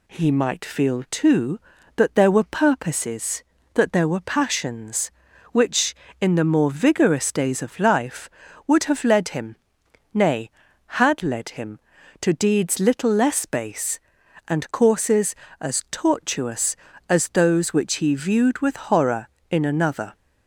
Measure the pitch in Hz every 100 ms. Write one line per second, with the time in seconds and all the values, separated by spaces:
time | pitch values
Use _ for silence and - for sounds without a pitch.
0 | _ - 160 139 131 - - - 139 123
1 | 131 - 311 220 120 190 _ _ _ -
2 | 226 - 196 202 214 - 302 269 170 -
3 | 117 113 - - _ _ _ - 196 190
4 | 160 180 - 285 277 - 131 117 110 117
5 | - _ _ _ - 233 240 - - -
6 | - - 190 170 160 156 147 143 254 320
7 | 254 143 - - 135 131 123 - 214 170
8 | 123 - - _ - - - 311 - 285
9 | 240 214 185 143 113 113 _ _ _ _
10 | _ 208 190 120 113 _ _ _ _ -
11 | 254 302 170 117 - - 110 107 _ _
12 | - _ - 165 208 208 180 - 190 254
13 | 240 208 269 - - 127 110 - - -
14 | _ _ _ - - 160 - - 226 220
15 | - 214 208 - - - 139 - _ -
16 | 320 302 - - 120 113 - - - -
17 | - 175 - 190 170 170 170 156 - -
18 | 156 139 165 220 247 - 277 - - 190
19 | 131 117 110 _ _ 170 147 151 165 127
20 | 104 _ _ _